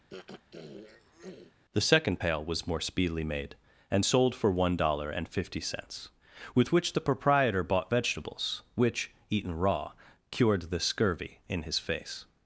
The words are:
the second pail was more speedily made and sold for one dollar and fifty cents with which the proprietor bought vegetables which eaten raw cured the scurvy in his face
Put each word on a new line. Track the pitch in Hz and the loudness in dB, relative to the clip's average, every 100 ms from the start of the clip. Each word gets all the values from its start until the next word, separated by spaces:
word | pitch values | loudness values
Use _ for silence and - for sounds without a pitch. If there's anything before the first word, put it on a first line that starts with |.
| _ 95 - - _ 170 160 - 214 - _ _ 185 165 - _ _ | _ -18 -16 -18 _ -18 -14 -16 -16 -20 _ _ -16 -16 -20 _ _
the | 107 | -2
second | - 160 120 90 | 4 2 2 0
pail | 87 78 | 0 0
was | 78 82 - | -2 -4 -2
more | 78 | -4
speedily | - - 87 82 | -2 0 0 0
made | 78 73 71 - _ _ _ | -2 -4 -6 -14 _ _ _
and | 98 | 2
sold | 98 127 127 | 4 4 4
for | 120 107 | 4 2
one | 90 90 | 4 2
dollar | 87 80 73 73 | 4 2 0 -2
and | 85 80 | -6 -4
fifty | - 87 80 | -4 -4 -6
cents | - - - - - _ _ - - | -6 -10 -12 -16 -16 _ _ -20 -2
with | - 120 | 2 4
which | 170 - | 2 2
the | 156 | -2
proprietor | - 131 143 143 131 95 | 0 0 4 4 4 2
bought | 85 92 - | 2 0 2
vegetables | 120 120 - - - - - _ | 0 0 -4 -8 -8 -8 -8 _
which | - 120 - - _ _ | 2 2 2 -8 _ _
eaten | 107 90 | -2 -2
raw | 80 95 80 73 - - _ _ | 0 0 0 -4 -14 -20 _ _
cured | - 113 98 82 | 2 2 2 0
the | 87 | -2
scurvy | - - 107 80 - - - | -2 2 0 0 -6 -12 -6
in | 90 | -6
his | 80 - | -4 -6
face | - 80 - - - _ | -4 -6 -6 -14 -16 _